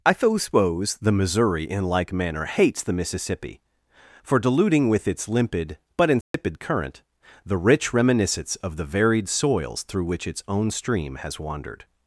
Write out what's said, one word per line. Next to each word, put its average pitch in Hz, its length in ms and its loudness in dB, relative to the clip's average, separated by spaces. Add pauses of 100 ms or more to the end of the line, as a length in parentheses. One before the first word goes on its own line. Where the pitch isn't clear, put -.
I 175 100 4
suppose 104 840 0
the 107 120 2
Missouri 95 580 0
in 98 140 -4
like 90 280 0
manner 82 340 -4
hates - 360 2
the 101 120 -4
Mississippi 87 680 -6 (600)
for - 160 2
diluting 139 500 4
with 110 180 2
its - 220 -4
limpid, 98 480 -2 (200)
but 170 140 4
insipid 110 500 -2
current 80 420 -6 (420)
the 92 140 -2
rich 113 340 4
reminiscence 120 640 2
of 82 200 -8
the 82 80 -6
varied 104 440 2
soils 78 540 -2
through 92 220 -4
which 87 240 -4
its - 200 -10
own 104 220 0
stream 80 460 -4
has - 240 -10
wandered. 76 460 -10 (200)